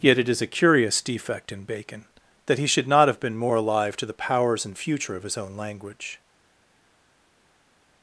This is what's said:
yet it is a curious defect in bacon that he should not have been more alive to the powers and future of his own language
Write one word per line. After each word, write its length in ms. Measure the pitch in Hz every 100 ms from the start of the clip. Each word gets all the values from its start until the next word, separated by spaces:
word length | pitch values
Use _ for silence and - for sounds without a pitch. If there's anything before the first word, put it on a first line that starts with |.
yet 160 | 143 127
it 100 | 120
is 140 | 117
a 60 | 110
curious 520 | - 170 147 110 -
defect 520 | - 117 - 104 -
in 100 | 101
bacon 440 | 98 107 - 113 - _ _ _ -
that 100 | 135
he 80 |
should 220 | 143 - 131
not 200 | 143 147
have 120 | 113
been 180 | 123 110
more 200 | 120 113
alive 380 | 110 107 104 -
to 100 | 110
the 100 | -
powers 480 | - 127 123 110
and 100 | 107
future 400 | 95 - 147 -
of 60 | 92
his 160 | 98 113
own 180 | 98
language 680 | 101 107 104 101 104 - - _ _ _ _ _ _ _ _ _ _ _ _ _ _ _ _ _ _